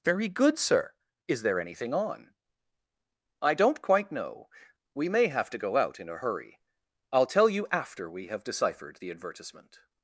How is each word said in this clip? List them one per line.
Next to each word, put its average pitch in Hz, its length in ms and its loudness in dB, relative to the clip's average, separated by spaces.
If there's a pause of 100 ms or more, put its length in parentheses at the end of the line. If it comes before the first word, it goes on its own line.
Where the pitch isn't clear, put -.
"Very 190 240 0
good, 277 300 2
sir. - 360 0 (340)
Is 123 160 -2
there 98 160 2
anything 87 340 -6
on?" 185 400 -6 (1080)
"I 151 120 2
don't 226 280 4
quite 202 300 2
know. 85 380 -8 (460)
We 151 140 -2
may 226 180 2
have 135 240 -2
to 120 60 -8
go 101 200 0
out 104 220 0
in 87 100 -10
a 85 80 -8
hurry. 98 420 -6 (540)
I'll 131 120 6
tell 214 240 4
you 202 220 -2
after 135 380 -6
we 90 180 -10
have 101 160 -8
deciphered 90 560 -4
the 90 100 -10
advertisement." - 680 -14 (240)